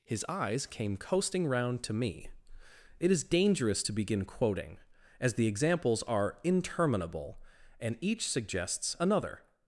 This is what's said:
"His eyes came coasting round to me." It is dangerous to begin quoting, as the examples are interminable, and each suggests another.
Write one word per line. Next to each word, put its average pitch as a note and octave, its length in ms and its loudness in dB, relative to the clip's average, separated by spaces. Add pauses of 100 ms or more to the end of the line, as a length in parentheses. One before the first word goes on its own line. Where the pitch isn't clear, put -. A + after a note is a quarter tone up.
"His A2 240 -4
eyes C#3 380 -2
came G2+ 320 -4
coasting F#3 500 0
round B2 360 0
to - 100 -4
me." A2 360 -4 (720)
It F3 120 4
is F3 120 4
dangerous E3+ 600 2
to G#2+ 100 -4
begin G#2 320 0
quoting, F2+ 540 -2 (420)
as B2 140 0
the A2+ 120 4
examples A#2+ 580 2
are G#2 380 0
interminable, A2+ 960 0 (400)
and A2+ 220 -2
each A3 260 -2
suggests - 720 -4
another. F#3+ 440 0 (240)